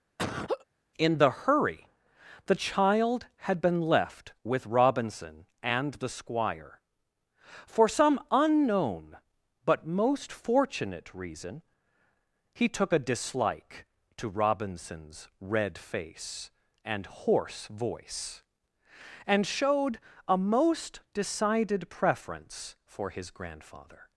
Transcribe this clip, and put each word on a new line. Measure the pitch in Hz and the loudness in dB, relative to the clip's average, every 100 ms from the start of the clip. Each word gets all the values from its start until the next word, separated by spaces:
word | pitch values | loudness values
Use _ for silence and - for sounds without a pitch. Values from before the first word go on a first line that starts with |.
| _ - - - - - _ _ _ - | _ -8 -6 -6 -6 -6 _ _ _ 0
In | 160 156 | 0 6
the | 143 | 4
hurry, | - - 294 151 78 _ _ _ _ - - | 4 2 2 2 -2 _ _ _ _ -20 -20
the | - | -2
child | 190 - - 190 214 233 247 - _ - | -2 0 2 4 4 2 -2 -6 _ -4
had | 180 | 0
been | 175 175 | 2 2
left | 160 139 87 - - _ | 4 2 2 -8 -20 _
with | 107 127 107 | -4 -4 2
Robinson | 120 127 131 113 - 82 78 85 _ | 6 6 4 -4 -8 -14 -16 -20 _
and | 120 120 143 | -2 -2 -2
the | 127 127 | -6 -8
Squire. | - - 117 107 80 71 - _ _ _ _ _ _ - - - | -8 -6 -2 -2 -4 -12 -20 _ _ _ _ _ _ -20 -20 -4
For | - 220 | 4 4
some | - 294 277 - | 6 4 4 2
unknown, | 247 311 302 269 202 135 82 78 - _ _ _ _ | 2 4 4 4 2 0 -2 -10 -20 _ _ _ _
but | - 151 156 | 0 0 0
most | 180 233 277 - | 0 0 0 -6
fortunate | - - 247 269 - 104 87 - | -10 2 2 2 -4 -6 -6 -12
reason, | 92 90 78 87 135 _ _ _ _ _ _ _ _ _ | -10 -10 -10 -10 -12 _ _ _ _ _ _ _ _ _
he | - 240 | -2 -2
took | - 196 | 0 2
a | 160 | 2
dislike | 127 120 - 131 104 80 _ - - _ _ - | 0 -4 -4 0 0 0 _ -20 -20 _ _ -10
to | 117 | -8
Robinson's | 95 107 104 101 87 - 82 78 78 - _ | 0 2 2 -4 -8 -12 -14 -14 -20 -20 _
red | 95 110 101 82 | -2 0 0 -6
face | - 107 82 - - - - _ _ _ 107 | -8 -8 -8 -12 -12 -12 -16 _ _ _ -6
and | 104 | -6
hoarse | 90 - - 165 82 - - | -6 -6 0 0 0 -12 -16
voice, | 107 117 82 - - - - _ _ _ _ _ - - - - | -6 -4 -4 -10 -12 -12 -14 _ _ _ _ _ -20 -20 -14 0
and | 202 202 | 2 2
showed | - 277 285 277 233 - - - | 0 2 2 0 -4 -14 -14 0
a | 190 | 0
most | 196 233 330 320 - - _ | 2 4 4 2 -6 -16 _
decided | - 196 - 214 220 208 202 170 | -6 -6 -2 0 2 0 -2 -6
preference | - 185 131 - 80 78 - - - _ | 0 2 2 -4 -12 -12 -16 -16 -18 _
for | - 95 | -8 -6
his | 98 90 | -6 -12
grandfather. | - 87 78 - 73 69 78 - | -12 -12 -12 -18 -20 -20 -20 -20